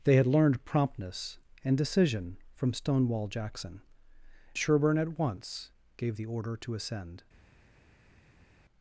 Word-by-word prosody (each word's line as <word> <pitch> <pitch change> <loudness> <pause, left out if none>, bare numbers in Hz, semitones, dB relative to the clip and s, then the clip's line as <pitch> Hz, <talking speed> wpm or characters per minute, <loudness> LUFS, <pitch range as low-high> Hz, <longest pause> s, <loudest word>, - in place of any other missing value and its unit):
They 140 - +7
had 130 0 +8
learned 140 -1 +5
promptness 135 -11 -2 0.3
and 135 0 +3
decision 135 - +2 0.2
from 125 -3 0
Stonewall 125 -5 +1
Jackson, 100 -3 -8 0.7
Sherburne 155 +1 +4
at 160 0 -2
once 145 - -4 0.3
gave 115 -3 -3
the 110 0 -7
order 115 0 -5
to 115 0 -7
ascend. 100 -5 -8
120 Hz, 115 wpm, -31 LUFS, 105-145 Hz, 0.7 s, had